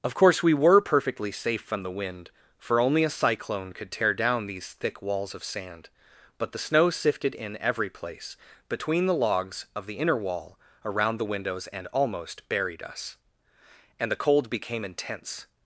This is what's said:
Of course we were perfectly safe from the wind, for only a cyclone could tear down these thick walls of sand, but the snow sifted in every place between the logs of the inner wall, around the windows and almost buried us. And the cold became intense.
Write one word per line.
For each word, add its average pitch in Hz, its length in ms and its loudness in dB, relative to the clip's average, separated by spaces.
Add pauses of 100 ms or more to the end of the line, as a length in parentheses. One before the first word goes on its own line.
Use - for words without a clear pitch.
Of - 120 -2
course 185 260 8
we 170 120 6
were 165 280 8
perfectly 127 500 0
safe 117 300 -4
from 101 220 -4
the 92 80 -6
wind, 92 400 -6 (260)
for 120 220 2
only 143 240 4
a 156 60 0
cyclone 107 640 -2
could 95 200 -12
tear 104 240 2
down 113 320 0
these 95 260 -10
thick - 280 -6
walls 98 340 -4
of 90 80 -12
sand, 90 460 -10 (500)
but - 140 -4
the 113 60 -6
snow 160 300 4
sifted 147 460 0
in 104 220 -8
every 110 320 -2
place - 460 -12 (320)
between 165 380 0
the 185 100 2
logs 95 600 0
of 101 100 -6
the 104 140 -10
inner 151 180 2
wall, 90 400 -6 (260)
around 107 340 0
the 110 80 -2
windows 95 420 -4
and 92 200 -10
almost 104 640 -4
buried 95 320 -2
us. - 340 -12 (840)
And 117 120 -2
the 110 100 -2
cold 143 280 4
became 113 340 -4
intense. - 600 -10 (200)